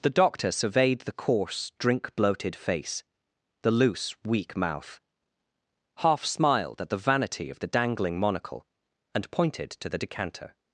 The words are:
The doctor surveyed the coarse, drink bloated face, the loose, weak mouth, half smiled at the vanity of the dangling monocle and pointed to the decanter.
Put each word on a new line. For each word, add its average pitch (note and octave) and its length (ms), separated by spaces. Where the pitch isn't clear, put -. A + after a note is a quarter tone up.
The D3+ 80
doctor D#3 420
surveyed B2+ 500
the - 100
coarse, - 680
drink - 380
bloated G2+ 400
face, - 480
the A2+ 80
loose, A#2 440
weak G#2+ 300
mouth, E2 460
half D#3+ 260
smiled A#2+ 560
at F2+ 80
the G2+ 160
vanity C3+ 460
of C3+ 100
the - 80
dangling A2 500
monocle F#2+ 480
and G#2+ 160
pointed D3+ 420
to - 180
the F2+ 80
decanter. - 580